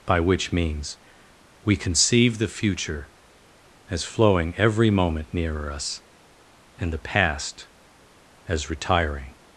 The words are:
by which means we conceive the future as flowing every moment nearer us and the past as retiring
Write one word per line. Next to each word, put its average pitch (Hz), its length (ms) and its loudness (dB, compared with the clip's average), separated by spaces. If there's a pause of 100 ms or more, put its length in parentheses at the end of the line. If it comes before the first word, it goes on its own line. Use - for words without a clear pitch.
by 90 140 2
which 87 320 2
means 80 460 -4 (640)
we 104 120 2
conceive 113 640 2
the 110 80 0
future 85 640 -4 (800)
as 85 140 -4
flowing 90 540 2
every 110 320 4
moment 85 440 0
nearer 78 380 -4
us - 300 -10 (760)
and 85 140 -4
the 80 80 -6
past - 720 -2 (760)
as 80 240 -4
retiring 73 640 -2 (240)